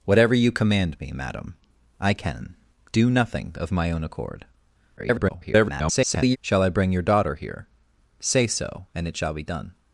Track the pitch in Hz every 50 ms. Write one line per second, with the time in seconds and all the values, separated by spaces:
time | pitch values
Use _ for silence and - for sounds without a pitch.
0 | _ - 98 110 117 113 127 120 120 120 - - 110 107 104 98 92 82 71 _
1 | 69 - - 65 67 60 - - - - - _ _ _ _ _ _ _ _ _
2 | - 101 104 - - 87 64 57 - - - _ _ _ _ _ _ _ - 113
3 | 113 123 123 127 120 - - 71 - - 80 - 85 - 92 87 85 85 82 80
4 | 80 78 - - - 50 50 - - _ _ _ _ _ _ _ _ _ _ -
5 | - - 120 - 107 95 - - - - - 107 110 - - - 73 78 - -
6 | 131 - - 82 - 127 127 - - - 104 95 95 95 82 101 95 92 92 90
7 | 82 101 104 104 95 76 71 - - - - - - _ _ _ _ _ _ _
8 | _ _ _ _ - - - 135 120 110 - - - - - 85 92 _ _ 85
9 | 85 82 78 - 85 78 78 76 76 - 87 73 50 92 - _ _ _